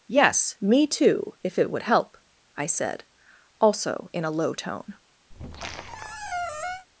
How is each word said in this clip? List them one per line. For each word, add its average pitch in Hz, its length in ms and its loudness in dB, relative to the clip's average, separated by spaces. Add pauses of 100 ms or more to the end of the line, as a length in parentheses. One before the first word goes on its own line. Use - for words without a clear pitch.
'"Yes 226 520 2
me 254 280 6
too - 560 2
if - 160 -2
it 165 100 2
would 123 140 -4
help," 214 340 2 (400)
I 143 80 -4
said, - 380 -4 (560)
also - 540 2
in 170 120 -4
a 160 60 -4
low 156 240 -2
tone. - 400 -10 (2000)